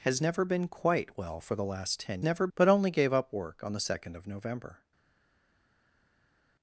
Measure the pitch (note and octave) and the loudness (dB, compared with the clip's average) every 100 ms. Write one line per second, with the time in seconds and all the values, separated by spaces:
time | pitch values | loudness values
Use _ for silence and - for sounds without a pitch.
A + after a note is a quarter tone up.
0 | C3 C3 D#3 E3+ F#3 F3+ F3 - E3+ E3+ | 0 2 0 0 0 0 -2 0 2 2
1 | - - F2 E2 - G#2 G2 F#2+ F#2 - | -2 -8 -8 -8 -4 -4 -2 -4 -6 -6
2 | - F#2+ D#3 E3+ F#3 - F3+ G3+ G3 D#3 | -6 -2 -2 0 -2 6 6 8 4 2
3 | C#3 C3 C3 G2+ E2 - G#2 G#2 - F#2+ | 2 2 0 -6 -6 -8 -6 -6 -4 -4
4 | - E2+ G2 G2+ A2+ A#2+ - - _ _ | -6 -12 -10 -8 -8 -8 -10 -18 _ _
5 | _ _ _ _ _ _ _ _ _ _ | _ _ _ _ _ _ _ _ _ _
6 | _ _ _ _ _ _ | _ _ _ _ _ _